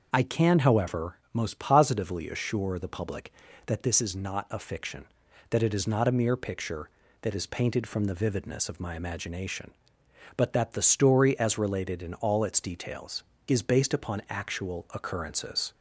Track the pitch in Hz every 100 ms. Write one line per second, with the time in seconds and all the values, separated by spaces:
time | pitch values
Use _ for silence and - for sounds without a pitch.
0 | _ 127 123 - 165 175 135 110 90 85
1 | 82 - _ 117 110 - - 139 139 104
2 | 87 87 76 - - 107 98 92 90 -
3 | 87 - - _ - - - 107 131 -
4 | 110 95 98 98 - 107 - 85 - 67
5 | - _ _ - _ 117 113 101 101 107
6 | 123 123 117 123 - 90 - 78 78 _
7 | _ _ 110 98 - - 120 123 113 113
8 | 101 90 107 95 - 73 - 85 87 82
9 | 87 82 - 87 95 - - _ _ _
10 | _ _ - - 127 123 113 - - -
11 | 139 131 135 - 110 - 104 98 92 90
12 | 85 - 110 107 104 - 98 87 - -
13 | - - _ _ - 127 - 127 135 147
14 | - 101 - 101 - - 95 87 - -
15 | - 92 82 - - - - _